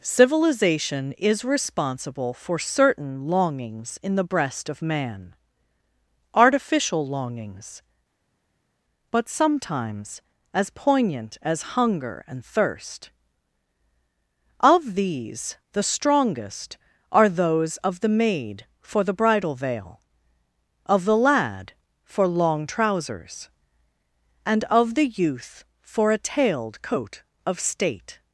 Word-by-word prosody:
Civilization 220 - +3
is 210 - 0
responsible 140 - -3
for 170 +6 -5
certain 145 - +1
longings 130 -11 -2
in 195 0 -3
the 190 - +1
breast 165 -8 -2
of 150 -1 -8
man 130 - -5 1.0
artificial 255 - +4
longings, 120 -7 -9 1.3
but 235 0 0
sometimes 140 - -2 0.3
as 195 +1 0
poignant 200 - 0
as 160 - -4
hunger 195 - -1
and 130 -1 -12
thirst. - - -3 1.5
Of 270 - +6
these 140 - -4
the 205 - 0
strongest 220 - 0 0.3
are 220 - +8
those 165 -3 0
of 185 -1 -3
the 225 - +1
maid 170 - 0 0.2
for 210 -2 -1
the 205 - -1
bridal 205 -7 +2
veil, 120 -8 -7 0.9
of 195 -2 +3
the 215 +1 +4
lad 230 - +2 0.3
for 195 - +1
long 165 -4 0
trousers, 165 - -3 1.0
and 220 +2 +2
of 230 +1 +3
the 300 +1 +3
youth 155 - -4 0.2
for 215 -1 0
a 220 - +3
tailed 175 - -1
coat - - -6 0.2
of - - -3
state. - - -3
175 Hz, 105 wpm, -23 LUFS, -, 1.5 s, are